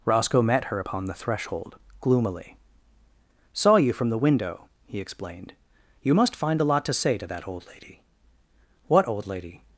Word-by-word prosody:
Roscoe 115 +3 +3
met 120 +3 +2
her 100 - -4
upon 95 0 -6
the 95 - -6
threshold, - - -6 0.2
gloomily. 115 -10 -1 0.9
"Saw 210 +1 +6
you 140 - +5
from 120 0 -2
the 115 +4 -1
window," 140 -7 0 0.2
he 100 - -8
explained. 90 -1 -13 0.5
"You 140 - +3
must 240 +4 +3
find 160 +1 0
a - - +3
lot 145 0 +2
to 145 - -2
say 120 -1 +1
to 105 - -11
that 90 +1 -9
old 90 -1 -11
lady." - - -21 0.8
"What 190 +5 +5
old 105 -2 -5
lady?" 90 -3 -10
115 Hz, 170 wpm, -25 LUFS, 95-145 Hz, 0.9 s, Saw